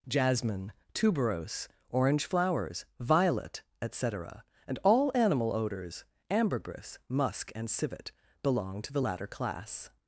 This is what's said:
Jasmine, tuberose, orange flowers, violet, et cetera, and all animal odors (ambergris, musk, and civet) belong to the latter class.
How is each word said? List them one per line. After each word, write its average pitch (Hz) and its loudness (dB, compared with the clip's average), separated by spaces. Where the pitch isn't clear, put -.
Jasmine, 117 0
tuberose, 120 0
orange 135 2
flowers, 175 0
violet, 151 2
et 110 -4
cetera, 104 -4
and - -4
all 262 6
animal 151 4
odors 101 -4
(ambergris, 190 -2
musk, 127 -2
and 113 -4
civet) - -4
belong 104 0
to 135 -10
the 139 2
latter 101 -2
class. - -8